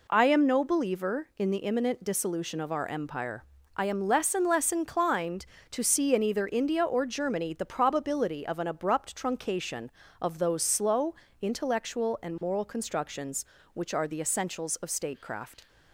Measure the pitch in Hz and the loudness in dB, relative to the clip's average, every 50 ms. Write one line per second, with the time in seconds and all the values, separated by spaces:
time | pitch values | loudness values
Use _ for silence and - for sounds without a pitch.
0 | _ - - 214 240 269 294 302 294 262 254 269 294 262 349 330 254 185 185 185 | _ 2 4 6 6 6 8 6 6 6 6 4 2 2 2 2 2 0 -2 -2
1 | 185 185 220 285 311 _ _ - 202 190 196 196 - 202 220 240 233 247 247 - | -2 -2 -2 -2 -6 _ _ 0 0 0 0 0 0 0 0 2 2 0 -2 -2
2 | - 208 190 - - 190 170 170 170 - - 160 156 151 160 151 143 - 147 151 | -2 -2 -2 0 0 0 -2 -2 -4 -4 -4 -4 -4 -2 -2 -2 -2 -2 -4 -4
3 | 151 147 - 127 123 123 107 117 - - - - - _ - - 196 202 202 196 | -6 -6 -4 -4 -4 -4 -6 -8 -12 -20 -20 -20 -20 _ -4 -2 -2 0 0 0
4 | 196 190 233 302 311 - - 381 359 349 339 320 285 - 349 339 330 - - 339 | 2 4 4 4 4 2 0 2 2 4 4 2 2 0 0 0 -2 -2 0 0
5 | 349 349 269 185 170 170 175 190 - - - - - _ - - 233 - - - | 2 2 2 0 0 -4 -4 -6 -10 -14 -20 -20 -18 _ -6 -2 2 2 2 2
6 | 285 277 262 214 220 214 208 208 196 - - 233 269 - 320 - 339 - - 247 | 4 4 4 4 4 2 2 0 0 0 0 0 0 2 2 0 0 2 2 0
7 | 277 254 226 277 285 277 220 165 165 160 160 - 185 - - - 247 262 277 302 | 0 0 -2 -2 -2 0 0 0 -2 -4 -4 -6 -6 -6 2 4 4 4 4 2
8 | 294 285 294 294 247 180 160 147 147 - 165 170 170 170 160 160 - 190 220 269 | 0 0 0 0 0 0 -2 -4 -4 -4 -4 -2 -2 -4 -4 -2 0 2 2 2
9 | - - - - - 254 254 - - - 190 180 - - 139 120 113 127 _ - | 0 -6 -14 -6 -4 -4 -4 -2 -2 -4 -2 -2 -4 -6 -8 -8 -10 -12 _ -20
10 | - - - - - 175 165 156 175 170 170 160 - - - - 208 214 214 247 | -20 -20 -10 -4 -4 -4 -2 0 0 0 2 2 0 0 0 2 2 2 2 2
11 | 285 330 - - - _ _ _ - 196 240 - 302 269 233 226 - - - 247 | 0 -2 -4 -10 -20 _ _ _ -4 -4 -2 -2 -2 0 -2 -2 -2 -4 -4 -2
12 | 226 226 226 - - 170 165 170 175 175 190 202 208 208 - 233 220 - - 156 | -2 -2 -2 -4 -6 -8 -6 -4 -2 -2 0 -2 -2 -4 -6 -6 -6 -2 -2 -4
13 | 151 - - - 143 139 135 - - - - - - _ _ 175 175 - - 156 | -4 -4 -6 -8 -8 -6 -6 -8 -8 -10 -18 -20 -20 _ _ -6 -6 -2 -2 -2
14 | 156 151 156 156 156 - - 214 185 175 - - 165 160 - - - 165 - - | -2 -2 -4 -4 -2 -2 0 0 -2 -2 -4 -6 -4 -6 -4 -6 -4 -6 -4 -4
15 | - 147 135 - - - 117 104 117 - - - - _ _ _ _ _ | -4 -4 -6 -8 -8 -8 -8 -8 -8 -12 -16 -20 -20 _ _ _ _ _